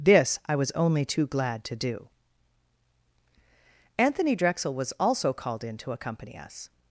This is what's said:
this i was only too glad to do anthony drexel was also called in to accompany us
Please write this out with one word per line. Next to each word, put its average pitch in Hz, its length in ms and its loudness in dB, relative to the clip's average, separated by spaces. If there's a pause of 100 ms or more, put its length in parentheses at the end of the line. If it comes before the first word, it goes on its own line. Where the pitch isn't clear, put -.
this 160 440 6
i 151 80 0
was 139 160 0
only 156 340 2
too 151 220 0
glad 123 380 -4
to 120 100 -8
do 117 320 -6 (1900)
anthony 285 360 2
drexel 175 380 0
was 131 260 -4
also 190 320 2
called 117 320 -6
in 113 140 -8
to 131 140 -10
accompany 117 440 -10
us - 360 -18 (200)